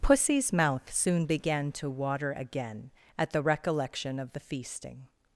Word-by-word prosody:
Pussy's 280 -1 +5
mouth 150 -8 +2
soon 175 -3 +3
began 150 -2 0
to 145 - -5
water 140 +1 -2
again 130 -3 -8 0.3
at 160 - 0
the 155 - +1
recollection 150 -3 -1
of 130 -1 -9
the 145 - -7
feasting. 130 -2 -9
145 Hz, 145 wpm, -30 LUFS, 135-160 Hz, 0.3 s, Pussy's